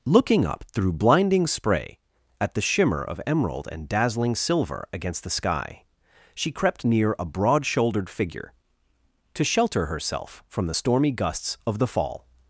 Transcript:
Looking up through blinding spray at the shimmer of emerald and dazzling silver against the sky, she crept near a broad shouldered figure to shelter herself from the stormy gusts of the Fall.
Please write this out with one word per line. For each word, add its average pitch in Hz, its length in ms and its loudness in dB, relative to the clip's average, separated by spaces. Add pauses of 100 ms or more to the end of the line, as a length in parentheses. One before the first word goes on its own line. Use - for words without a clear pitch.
Looking 202 420 4
up - 160 -6 (100)
through 95 200 2
blinding 175 520 4
spray - 540 -2 (400)
at - 160 -2
the 107 60 0
shimmer 101 420 2
of - 240 -8
emerald 101 400 -2
and 78 200 -10
dazzling 117 480 0
silver 104 560 -2
against - 320 -6
the 92 60 -8
sky, - 560 -4 (500)
she - 160 -6
crept - 320 -2
near 110 340 2
a 90 80 -6
broad 107 400 0
shouldered 107 420 0
figure - 440 -6 (840)
to - 80 -2
shelter 151 440 2
herself - 600 -8
from 92 220 -2
the 82 60 -4
stormy 131 400 2
gusts 95 540 -4
of 107 140 -2
the 123 80 2
Fall. - 400 -4 (220)